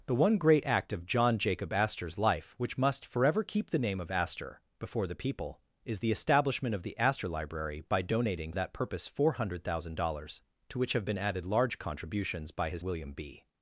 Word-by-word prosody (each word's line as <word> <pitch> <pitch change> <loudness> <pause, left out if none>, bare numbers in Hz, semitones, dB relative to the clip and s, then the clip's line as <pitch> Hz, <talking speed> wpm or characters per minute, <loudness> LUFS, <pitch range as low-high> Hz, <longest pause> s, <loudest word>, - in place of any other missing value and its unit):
The 125 - +1
one 200 - +5
great 155 -3 +6
act - - +1
of 85 - -5
John 120 +3 +4
Jacob 95 -3 -1
Astor's 95 -5 0
life, 110 +2 +1
which 125 -1 -3
must 135 +1 +2
forever 145 - +3
keep 210 +2 -3
the 160 - +1
name 100 -7 -1
of 85 - -9
Astor - - -2 0.2
before - - -3
the - - -6
people, - - -6 0.2
is 110 -4 -4
the 115 +2 +1
establishment 135 -1 +3
of 100 - -3
the - - -9
Astor 130 -3 +3
Library 80 -2 -5
by 95 - +1
donating 95 -5 -1
that 90 -1 -3
purpose - - -1
four 150 +2 +2
hundred 95 -8 -4
thousand 85 -1 -4
dollars, 75 -2 -4 0.3
to 125 - -6
which 125 - +1
have 115 -5 0
been 100 -3 -2
added 95 -3 -2
large 115 +5 +2
contributions 85 -3 -4
by 80 -1 -3
his 85 +1 -3
William 80 -6 -5
B. 70 -2 -12
100 Hz, 205 wpm, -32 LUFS, 85-125 Hz, 0.3 s, great